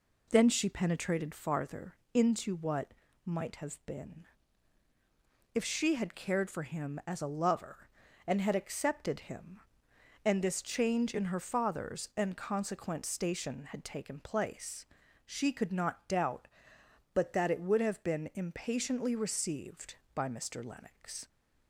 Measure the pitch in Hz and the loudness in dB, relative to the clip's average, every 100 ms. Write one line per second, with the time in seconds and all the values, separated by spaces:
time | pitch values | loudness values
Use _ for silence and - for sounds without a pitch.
0 | _ _ _ 226 233 - 196 - 175 165 | _ _ _ 8 8 6 0 0 0 0
1 | - 165 151 - - 147 139 - 185 - | 0 -2 -2 -6 -2 0 -2 -8 -14 -16
2 | _ 247 233 220 - 175 160 147 - - | _ 4 6 4 0 -2 0 -2 -2 -12
3 | _ _ - 170 160 - 170 - - 143 | _ _ -4 -2 -4 -6 -10 -10 -10 -10
4 | - 160 170 _ _ _ _ _ _ _ | -10 -16 -20 _ _ _ _ _ _ _
5 | _ _ _ _ _ 226 - - 311 277 | _ _ _ _ _ -2 -2 0 2 2
6 | 185 - - 190 190 - 143 165 143 143 | 0 -4 0 0 2 -4 -6 -4 -4 -4
7 | - 180 147 151 170 170 - - - _ | -6 -4 -4 2 4 4 -2 -18 -20 _
8 | - - - 196 196 196 - - 285 294 | -20 -14 0 2 4 2 0 0 0 2
9 | - 143 - 123 - 185 - _ _ _ | -2 -4 -6 -12 -12 -20 -20 _ _ _
10 | - - 220 196 185 - - - 233 233 | -20 0 2 4 2 0 -4 0 2 4
11 | 233 214 190 180 - 247 226 165 - - | 2 0 -2 -2 0 0 2 0 -6 -8
12 | - - 196 180 - 202 202 190 - 165 | -6 -2 -2 -2 -4 -2 -2 -6 -4 -4
13 | - - 175 180 - 131 147 151 - 147 | -4 -2 -2 -2 -4 -8 -10 -12 -8 -10
14 | - 151 - 220 202 - - - - - | -8 -14 -2 0 0 -4 -12 -12 -16 -20
15 | _ _ - - 277 - 175 180 175 - | _ _ -12 0 0 0 0 2 0 -2
16 | - 185 147 - - - - - - - | -2 2 2 -2 -14 -20 -20 -20 -20 -20
17 | _ - 175 190 175 165 175 220 226 196 | _ 2 2 2 2 2 4 4 4 0
18 | 170 156 156 - 175 - - 240 247 247 | -2 -2 -4 -6 -6 -4 -2 -2 0 0
19 | 247 233 214 - - 143 - - - - | 0 0 -2 -2 -2 -4 -6 -14 -16 -18
20 | _ - 135 113 - 123 120 - - _ | _ -2 -2 -2 -6 -6 -8 -12 -18 _
21 | - - - _ _ _ | -14 -12 -14 _ _ _